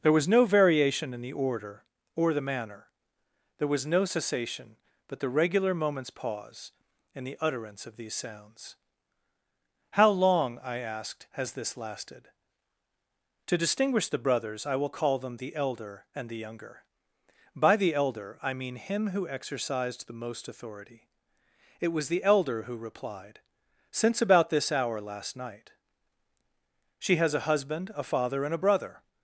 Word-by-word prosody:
There 155 - +6
was 155 0 +4
no 240 +5 +8
variation 160 - +5
in 120 - -9
the 125 +3 -8
order, 115 -7 -4 0.3
or 165 0 +3
the 145 - -1
manner. 120 -7 -6 0.7
There 150 - 0
was 145 -2 0
no 180 +5 +3
cessation, 125 - -3 0.3
but - - -10
the 140 - -1
regular 180 +7 +2
moment's 145 -6 -3
pause, 105 -1 -9 0.4
in 130 - -10
the 135 +2 -8
utterance 115 -10 -4
of 115 -2 -15
these 110 -2 -9
sounds. 105 +1 -9 1.2
"'How 210 +2 +8
long,' 180 -11 +3
I 125 -2 -6
asked, 110 -3 -8
'Has - - -5
this - - -5
lasted?' - - -11 1.2
"To 175 - +3
distinguish 225 +5 +2
the 150 - -3
brothers, 115 -3 0
I 135 -2 0
will 145 +1 -1
call 140 -3 +1
them 125 -2 -9
the 130 +5 -9
elder 115 -8 -5
and 120 - -8
the 115 - -8
younger; 110 0 -13 0.7
by 200 - +7
the 190 -6 +2
elder, 130 -8 -2
I 135 -1 -2
mean 130 -1 -7
him 200 +8 -3
who 195 -2 -3
exercised 130 -2 -5
the 120 - -14
most 120 0 -8
authority. 110 0 -14 0.7
It 170 - +1
was 155 -3 -2
the 175 +2 0
elder 190 - +4
who 125 -1 -8
replied, 115 0 -12 0.5
'Since 230 +1 +2
about 185 -7 +7
this 150 -1 +2
hour 120 -6 0
last 105 +4 -8
night.' 115 -4 -12 1.3
"'She 180 - +3
has 165 -2 +2
a 150 +1 -2
husband, 155 +6 -1
a 145 - -4
father, 135 +2 -1
and 150 - -3
a 165 - -2
brother?' 200 0 +1
135 Hz, 160 wpm, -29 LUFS, 120-165 Hz, 1.3 s, no